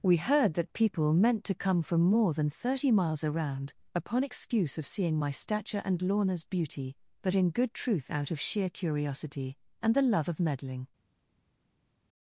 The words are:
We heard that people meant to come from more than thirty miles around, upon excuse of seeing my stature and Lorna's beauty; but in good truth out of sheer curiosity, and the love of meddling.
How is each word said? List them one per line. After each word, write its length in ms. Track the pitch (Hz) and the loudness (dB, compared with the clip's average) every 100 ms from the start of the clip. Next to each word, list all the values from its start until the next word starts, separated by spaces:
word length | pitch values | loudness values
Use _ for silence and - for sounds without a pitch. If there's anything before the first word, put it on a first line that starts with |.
We 140 | 185 170 | 4 2
heard 380 | 175 294 226 | 4 2 4
that 180 | 156 170 | 0 -4
people 400 | - 226 - 151 | 0 0 2 2
meant 300 | 160 226 226 | 4 4 2
to 100 | - | -2
come 300 | 185 196 175 | -2 0 0
from 180 | 160 165 | 2 2
more 320 | 175 226 202 | 4 4 2
than 160 | 147 151 | 2 -2
thirty 400 | - 247 269 277 | -2 -4 0 2
miles 340 | 208 170 156 | 2 2 0
around, 520 | 151 156 147 135 139 - - 175 | -2 -2 -4 -4 -8 -12 -8 -6
upon 260 | - 240 | -2 -2
excuse 560 | 262 - - 233 160 - | -2 -4 -2 0 0 -2
of 80 | 143 | -4
seeing 320 | - 175 156 | -2 0 0
my 140 | 147 | 0
stature 500 | 139 - 214 - 202 | -4 -4 -4 -4 -6
and 160 | - 180 | -2 -2
Lorna's 440 | 185 202 196 180 | 0 0 0 -2
beauty; 500 | - 185 160 - 131 - - _ | -4 -4 -4 -4 -8 -10 -20 _
but 140 | 185 | 0
in 160 | 190 180 | 2 2
good 240 | 196 247 | 2 -2
truth 340 | - - 185 - | -2 -2 -2 -2
out 220 | 147 143 | -4 -4
of 80 | 156 | -4
sheer 300 | - 214 185 | -2 -2 -2
curiosity, 880 | - 170 147 147 139 151 147 131 - - _ | -2 -2 0 -2 -4 -6 -6 -6 -8 -20 _
and 120 | 220 | 0
the 80 | 226 | 2
love 260 | 269 196 151 | 4 2 0
of 100 | 165 | 0
meddling. 480 | 165 139 131 127 131 _ _ _ _ _ _ _ _ _ _ _ _ _ | 0 0 -6 -8 -10 _ _ _ _ _ _ _ _ _ _ _ _ _